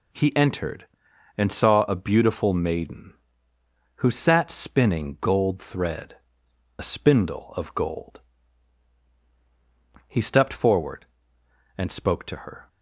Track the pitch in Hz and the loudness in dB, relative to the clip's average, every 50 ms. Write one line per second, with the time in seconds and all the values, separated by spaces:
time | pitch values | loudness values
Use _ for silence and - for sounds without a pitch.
0 | _ _ _ - 147 147 - 143 143 143 - - - 71 - - - _ _ _ | _ _ _ 0 0 0 2 2 2 2 0 -2 -8 -8 -8 -10 -18 _ _ _
1 | _ _ _ _ _ _ _ - 104 95 - - - 110 107 104 104 - 98 92 | _ _ _ _ _ _ _ 0 0 0 2 2 4 6 6 4 4 0 -4 -4
2 | - 98 101 113 113 113 - - - 104 92 87 87 85 85 85 80 71 - - | -2 2 2 4 4 4 0 0 0 0 0 0 0 0 -2 -2 -4 -8 -12 -18
3 | - - - _ _ _ _ _ _ _ _ _ _ _ _ _ _ _ _ - | -18 -20 -20 _ _ _ _ _ _ _ _ _ _ _ _ _ _ _ _ -2
4 | - 123 113 - - 170 165 170 156 - - - - - _ 139 123 107 85 80 | -2 0 0 2 2 4 4 2 2 -2 -6 -8 -8 -2 _ 2 2 2 2 0
5 | 76 71 71 _ - - 95 98 95 95 92 92 - - - 92 90 85 80 - | -4 -8 -10 _ -2 0 0 2 0 -2 -4 -6 -14 -12 -6 -4 -4 -4 -4 -8
6 | - _ - _ _ _ _ _ _ _ _ _ _ _ _ - - - - - | -12 _ -20 _ _ _ _ _ _ _ _ _ _ _ _ -10 -8 -8 -8 2
7 | _ 147 143 120 95 80 69 - - - - - 82 - _ - 82 78 78 - | _ 4 4 4 2 0 -4 -10 -12 -10 -8 -8 -8 -6 _ -4 -4 -4 -6 -10
8 | - - _ - _ _ _ _ _ _ _ _ _ _ _ _ _ _ _ _ | -14 -16 _ -20 _ _ _ _ _ _ _ _ _ _ _ _ _ _ _ _
9 | _ _ _ _ _ _ _ _ _ _ _ _ _ _ _ _ _ _ _ - | _ _ _ _ _ _ _ _ _ _ _ _ _ _ _ _ _ _ _ -20
10 | _ _ - 120 107 - - 135 135 - - - - 120 104 90 76 69 67 - | _ _ -4 -2 -2 2 2 2 2 2 -2 0 2 2 2 2 0 -6 -12 -14
11 | _ _ _ _ _ _ _ _ _ _ _ _ _ _ _ - 92 87 - - | _ _ _ _ _ _ _ _ _ _ _ _ _ _ _ -8 -6 -6 -6 -2
12 | _ 98 87 80 - - - - - - - - - _ _ _ | _ 0 0 0 -4 -14 -14 -12 -14 -16 -16 -18 -20 _ _ _